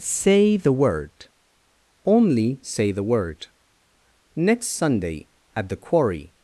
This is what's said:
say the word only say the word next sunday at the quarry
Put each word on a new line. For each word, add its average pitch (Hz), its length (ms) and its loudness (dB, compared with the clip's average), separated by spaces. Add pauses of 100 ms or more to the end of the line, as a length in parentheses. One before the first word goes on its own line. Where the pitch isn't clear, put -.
say 202 540 2
the 151 140 2
word 104 560 -2 (800)
only 139 560 2
say 104 280 -2
the 98 120 -6
word 101 440 -4 (880)
next 214 340 0
sunday 87 580 -4 (260)
at 104 140 -6
the 95 80 -6
quarry 98 560 -2 (120)